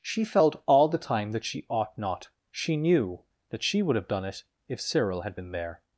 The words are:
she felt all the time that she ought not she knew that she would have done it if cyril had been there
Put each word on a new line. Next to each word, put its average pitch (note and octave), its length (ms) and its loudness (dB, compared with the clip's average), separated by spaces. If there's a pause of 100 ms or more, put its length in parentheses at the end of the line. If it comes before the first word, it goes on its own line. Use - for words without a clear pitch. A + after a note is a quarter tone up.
she - 220 -4
felt D#3+ 420 4
all C#3+ 220 8
the D#3+ 100 0
time G#2+ 340 -2
that A2 140 -4
she - 240 -8
ought A2 280 -2
not F#2+ 320 -4 (200)
she - 260 -4
knew D3+ 460 2 (280)
that - 140 -8
she G#3 180 0
would D3+ 160 2
have F#2+ 100 -4
done F#2+ 160 -2
it G2 200 -8 (240)
if B2 120 -8
cyril F#2+ 420 -2
had F#2 180 -8
been F2+ 180 -10
there E2+ 300 -8 (160)